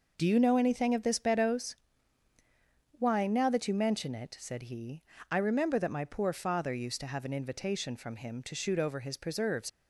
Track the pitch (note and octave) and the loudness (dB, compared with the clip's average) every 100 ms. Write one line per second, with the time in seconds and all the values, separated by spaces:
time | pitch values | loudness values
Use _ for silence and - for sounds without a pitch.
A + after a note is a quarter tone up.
0 | _ - F3 A3 B3 B3 B3 A#3+ A#3+ A#3+ | _ -2 4 6 6 6 4 2 2 2
1 | A#3 A#3 A#3 A3+ A3+ B3 - - _ _ | 0 0 2 4 2 0 -4 -12 _ _
2 | _ _ _ _ _ _ _ _ _ - | _ _ _ _ _ _ _ _ _ 0
3 | A#3+ G#3+ G3 A3+ C4 A#3+ - G3 A3 G#3+ | 2 4 2 4 4 2 2 2 2 2
4 | D3 A#2 B2 - - B2 A#2+ A#2 A#2 D3+ | -2 -6 -8 -12 -10 -8 -8 -8 -8 -10
5 | _ - - F3+ G3+ A#3+ D#4+ C4 F3 D3 | _ -20 -2 0 2 2 2 2 0 -2
6 | D3 - G3 E3+ F#3 F3+ C#3+ B2 A#2+ - | -4 0 0 0 -2 0 0 -2 -4 -6
7 | C3+ C#3 C3 C#3 C3 - G3 G3 - A#2+ | -6 -6 -4 -4 -4 -4 -2 -2 -4 -6
8 | A#2 A2 A#2 A#2 - D3 - F3+ D#3 C3+ | -8 -8 -8 -8 -8 -4 0 0 0 -2
9 | B2+ C3 E3 D#3+ A3 C3+ - _ | -8 -6 -6 -2 -2 -2 -6 _